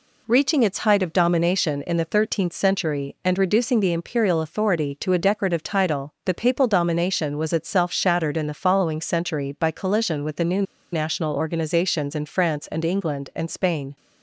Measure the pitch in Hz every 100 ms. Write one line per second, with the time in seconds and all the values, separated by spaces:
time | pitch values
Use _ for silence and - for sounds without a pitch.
0 | _ _ - 247 277 294 220 - 214 208
1 | 175 180 175 175 170 190 - 143 - 170
2 | 165 208 220 - 180 - 190 196 165 143
3 | 139 - 185 185 185 214 240 233 190 170
4 | - 240 208 165 160 - 214 165 143 143
5 | 190 180 190 208 190 170 - 202 185 143
6 | 143 _ - 180 240 262 254 190 170 170
7 | 180 - 151 147 156 165 - 190 175 -
8 | 190 175 156 151 151 147 185 196 170 156
9 | - 170 170 151 139 143 160 - 185 214
10 | 226 151 147 156 170 190 196 _ _ 165
11 | 156 - 156 143 156 165 160 170 180 -
12 | 143 147 147 - 175 147 - 165 165 196
13 | 165 143 139 - 165 - 180 160 139 143
14 | _ _